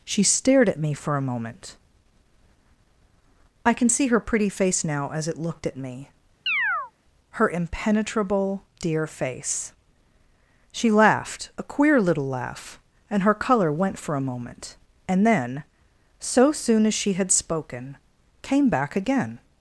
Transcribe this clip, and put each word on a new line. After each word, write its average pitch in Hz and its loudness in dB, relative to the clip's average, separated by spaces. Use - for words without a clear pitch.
She - 0
stared 262 4
at 147 -4
me 151 -2
for 147 -4
a 135 -2
moment. 123 -8
I 233 4
can 240 2
see 277 0
her 233 2
pretty 208 0
face 190 0
now 143 -4
as 156 -4
it 160 -8
looked 165 -6
at 143 -6
me, 131 -12
her - 2
impenetrable 196 -2
dear 156 -2
face. - -8
She - 0
laughed 208 2
a - -10
queer 285 4
little 156 0
laugh 123 -8
and 202 0
her 208 4
color 208 2
went 190 -2
for 151 -6
a 135 -2
moment, 123 -10
and 190 4
then 143 2
so 269 4
soon 220 2
as 214 2
she - -2
had 185 -2
spoken, 139 -4
came 277 4
back 143 0
again. 190 -2